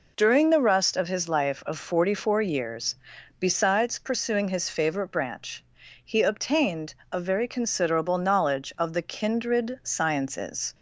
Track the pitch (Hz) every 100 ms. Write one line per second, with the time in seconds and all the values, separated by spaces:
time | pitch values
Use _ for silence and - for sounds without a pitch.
0 | _ - 214 262 311 320 240 190 185 180
1 | 175 185 170 156 143 135 - 156 - 170
2 | 180 202 220 208 202 143 117 117 - -
3 | - - - _ 180 - 196 196 233 -
4 | - 247 - 208 202 185 - - 156 180
5 | 190 170 131 107 - - _ _ - -
6 | - 220 190 208 - 311 240 165 156 -
7 | - 185 175 190 240 247 233 - 170 165
8 | 160 180 185 196 151 139 - - 165 165
9 | - - 214 233 240 240 233 254 - -
10 | 160 147 135 - 95 - - -